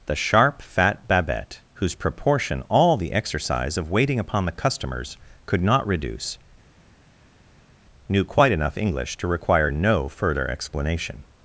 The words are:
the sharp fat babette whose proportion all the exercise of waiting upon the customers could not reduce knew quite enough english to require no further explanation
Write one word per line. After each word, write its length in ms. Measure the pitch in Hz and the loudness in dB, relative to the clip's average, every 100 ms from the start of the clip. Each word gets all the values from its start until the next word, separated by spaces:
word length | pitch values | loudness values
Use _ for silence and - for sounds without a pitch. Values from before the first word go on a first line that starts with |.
the 100 | - | -4
sharp 460 | 76 - 107 135 - | -4 2 4 4 0
fat 460 | - - 92 - - | -6 2 2 0 0
babette 540 | 92 76 57 - - _ | 2 2 -4 -6 -18 _
whose 220 | - 90 | -4 -4
proportion 680 | - 82 82 143 143 - 67 - | -2 -6 0 0 2 0 -4 2
all 280 | 117 170 139 | 4 4 2
the 160 | 87 | 0
exercise 640 | 95 - - - 64 65 82 | -2 -2 -6 -2 -2 0 -4
of 120 | 78 | 0
waiting 300 | 101 135 127 | 0 2 0
upon 260 | 95 104 | -2 -2
the 60 | 90 | -2
customers 680 | - 135 - 67 64 62 - - - | -2 -2 -2 -6 -8 -10 -14 -20 -20
could 180 | - 95 | -4 0
not 240 | 92 131 113 | 2 2 2
reduce 500 | 87 62 55 - - - - - _ - - _ _ _ _ - - _ - - - - | -2 -2 -8 -12 -12 -20 -20 -20 _ -20 -20 _ _ _ _ -20 -20 _ -20 -20 -20 0
knew 160 | 98 | 0
quite 260 | 92 - 139 | 2 4 4
enough 260 | 87 71 - | 4 0 -2
english 400 | 104 69 64 - | -2 -2 -6 -6
to 80 | 90 | -2
require 440 | 87 - 85 76 | -2 2 4 4
no 380 | 73 101 101 69 | 2 2 2 -2
further 400 | - 90 69 65 | -2 -2 0 -4
explanation 760 | 65 - 73 73 85 - 73 - _ | -6 -6 -4 -2 -2 -6 -12 -16 _